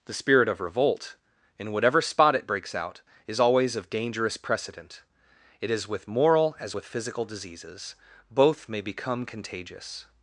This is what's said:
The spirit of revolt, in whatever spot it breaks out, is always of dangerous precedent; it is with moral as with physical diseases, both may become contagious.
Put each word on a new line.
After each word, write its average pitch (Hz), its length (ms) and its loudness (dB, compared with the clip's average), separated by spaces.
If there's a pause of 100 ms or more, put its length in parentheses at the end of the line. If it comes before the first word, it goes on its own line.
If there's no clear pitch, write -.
The 113 80 -12
spirit 127 360 4
of 98 100 -2
revolt, 104 560 -2 (440)
in 107 120 -8
whatever 120 300 4
spot 151 340 4
it - 120 -4
breaks 101 260 -4
out, 87 280 -6 (260)
is 110 120 -4
always 127 360 4
of 98 160 -6
dangerous 113 440 -2
precedent; - 680 -6 (580)
it 104 80 -4
is 104 180 -2
with 104 200 -6
moral 156 520 4
as 107 160 -8
with 101 120 -6
physical 117 400 -6
diseases, 95 720 -14 (340)
both 139 380 4
may 107 120 -6
become 120 440 -6
contagious. - 840 -12 (160)